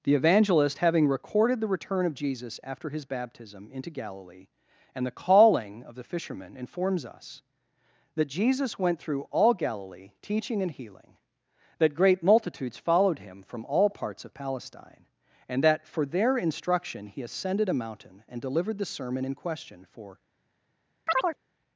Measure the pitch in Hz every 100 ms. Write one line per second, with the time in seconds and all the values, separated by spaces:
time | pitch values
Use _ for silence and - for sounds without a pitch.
0 | - 139 151 196 208 165 147 - 175 165
1 | 147 135 - 208 226 247 220 190 - 190
2 | 180 135 143 123 120 - 131 135 156 151
3 | 135 127 120 - 110 98 104 131 151 143
4 | 110 98 90 92 98 _ _ _ _ 131
5 | 123 - - 196 226 147 104 107 127 120
6 | - 170 - 104 92 131 123 - 185 185
7 | 123 - - - _ _ _ _ _ _
8 | _ - 151 139 233 262 262 - 180 175
9 | - 139 139 151 220 202 143 107 95 90
10 | 98 _ - 208 - 214 185 - 113 98
11 | - _ _ _ _ _ _ _ 160 143
12 | 190 185 175 226 - - 127 - - 175
13 | 196 156 98 95 - 117 135 147 202 -
14 | 110 98 - - 139 131 - - - -
15 | _ _ _ _ - 127 156 156 - -
16 | 143 170 233 262 170 - - 175 - 113
17 | 104 139 120 - 185 202 202 143 113 107
18 | 104 95 _ 120 131 147 185 202 196 -
19 | 127 127 131 135 175 156 - 90 92 -
20 | 101 92 _ _ _ _ _ _ _ _
21 | - - 381 - _ _ _